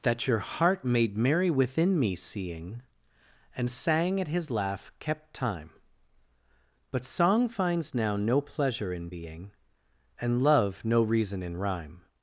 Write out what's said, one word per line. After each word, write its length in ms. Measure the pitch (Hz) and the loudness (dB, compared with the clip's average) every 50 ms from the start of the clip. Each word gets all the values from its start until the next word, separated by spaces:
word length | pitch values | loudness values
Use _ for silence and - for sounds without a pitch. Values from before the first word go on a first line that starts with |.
| - | 2
That 240 | 123 117 - - | 0 0 0 0
your 120 | 135 117 107 | 0 0 0
heart 440 | 95 - - - 165 180 190 190 - | 0 -4 -2 0 2 2 2 0 0
made 320 | 123 123 120 117 107 98 | 0 2 2 2 2 2
merry 340 | 104 117 131 151 175 185 180 | 2 2 2 4 2 2 2
within 500 | 151 131 131 127 - - 170 190 190 165 | 2 2 2 2 2 0 2 2 2 2
me 160 | 123 101 92 | 0 0 -2
seeing, 680 | - - - - 104 92 87 82 82 82 87 113 120 - _ _ _ _ _ _ _ _ _ _ _ _ _ - | -4 -6 -6 -6 -4 -6 -6 -6 -8 -10 -10 -12 -12 -14 _ _ _ _ _ _ _ _ _ _ _ _ _ -6
And 140 | - 123 123 | -4 -2 -2
sang 500 | - - - 170 156 160 170 180 190 196 | -2 -2 0 0 2 2 0 0 0 -2
at 80 | 180 | -2
his 220 | 147 156 175 165 143 | -2 -2 -4 -2 -2
laugh 420 | 123 107 98 98 98 - - - _ _ | -2 -2 0 -2 -4 -6 -8 -18 _ _
kept 340 | - 151 156 156 - _ - | -4 -4 -4 -4 -6 _ -8
time: 380 | - 131 117 92 82 78 80 - - _ _ _ _ _ _ _ _ _ _ _ _ _ _ _ _ _ _ _ _ _ _ | -4 -2 -2 -2 -4 -10 -14 -18 -20 _ _ _ _ _ _ _ _ _ _ _ _ _ _ _ _ _ _ _ _ _ _
But 140 | - 127 127 | -4 -4 -4
song 440 | - - - 170 180 208 226 247 233 | -2 0 2 4 4 4 4 2 0
finds 440 | - - 185 175 175 170 156 - - | 0 -2 0 0 0 0 -2 -2 -2
now 220 | 120 113 104 104 | 0 0 2 0
no 260 | 101 101 110 123 143 | 0 2 2 2 2
pleasure 520 | 143 - - - 143 135 120 - 107 92 90 | 0 -2 -4 -2 -2 -2 0 -2 -4 -4 -4
in 160 | 87 85 | -6 -6
being, 440 | 87 90 85 82 80 80 82 92 101 - _ _ _ _ _ _ _ _ _ _ _ _ - | -8 -8 -10 -10 -10 -10 -12 -14 -14 -16 _ _ _ _ _ _ _ _ _ _ _ _ -4
And 220 | 127 120 120 123 131 | -2 0 0 4 4
love 400 | 147 151 131 104 101 92 - - | 6 6 6 4 2 -2 -4 -2
no 180 | 113 117 117 113 | 2 4 4 4
reason 400 | 107 113 113 107 95 101 92 90 | 4 4 2 2 0 -2 -4 -4
in 140 | 87 85 | -4 -4
rhyme. 440 | 87 98 101 92 87 80 73 80 87 - _ _ _ | -2 -2 -2 -2 -4 -6 -10 -16 -18 -20 _ _ _